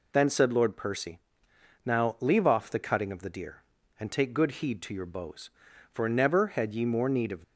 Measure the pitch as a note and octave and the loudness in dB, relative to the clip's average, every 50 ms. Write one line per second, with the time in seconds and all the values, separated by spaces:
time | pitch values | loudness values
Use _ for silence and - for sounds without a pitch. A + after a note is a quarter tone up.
0 | _ _ - C#3 C#3+ C#3+ - - C3+ B2 A#2+ A#2+ A#2+ A2 G2 - - G2+ G2 - | _ _ 2 2 4 4 4 4 2 4 6 2 2 2 0 -4 -6 -6 -6 -6
1 | - E2+ E2 - _ _ _ _ _ _ _ _ _ _ _ _ _ B2 A#2 A#2 | -8 -10 -12 -16 _ _ _ _ _ _ _ _ _ _ _ _ _ -2 0 2
2 | A#2 A#2 A2 _ B2+ B2+ C3 A3+ F#3+ D3+ A#2+ A2 - - - A2+ - - A2+ G#2 | 2 0 0 _ 0 2 2 4 6 4 4 4 0 -4 -6 -6 -2 0 0 0
3 | G#2 G2 G2 F2+ F2+ F#2+ - F#2+ E2+ D2+ - - _ _ _ _ _ _ _ _ | 0 -4 -6 -8 -8 -10 -8 -8 -10 -10 -12 -18 _ _ _ _ _ _ _ _
4 | A2 G#2 - - C#3 B2 A#2 C#3+ D#3+ D3 C3+ - E3 C#3 A2+ F#2 - - G#2 F#2+ | -10 -6 -2 -2 -2 0 2 0 0 0 -2 -6 -6 -6 -6 -6 -8 -10 -8 -8
5 | F#2 F2 E2+ F#2 F2 D#2 - - - - _ _ - - - - - _ _ - | -8 -8 -8 -10 -10 -10 -12 -16 -20 -20 _ _ -20 -20 -20 -20 -20 _ _ -2
6 | A2+ A2+ A#2 B2 C3 C#3 D#3+ F#3 G#3+ G3 - C#3 A2+ G#2+ G#2 A2+ A#2+ A#2+ A#2 A2+ | -2 0 2 2 2 4 4 2 2 2 0 -2 -4 -2 -2 -2 0 0 0 0
7 | B2 C3+ C3+ B2 A#2 G#2+ G2 D#2+ - _ _ | 0 0 0 0 0 -2 -6 -10 -12 _ _